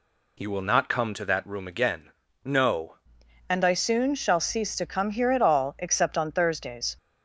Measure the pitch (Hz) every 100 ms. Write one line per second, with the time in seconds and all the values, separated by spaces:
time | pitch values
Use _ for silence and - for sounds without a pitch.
0 | _ _ _ _ 101 98 95 120 - -
1 | 113 104 98 95 95 101 92 90 120 80
2 | - _ _ _ 131 139 127 85 82 -
3 | _ - _ - - 180 180 180 - 233
4 | 262 277 - 175 - 226 208 - 175 190
5 | 208 208 247 262 196 147 135 - 175 -
6 | 165 170 156 180 170 160 127 120 - -
7 | _ _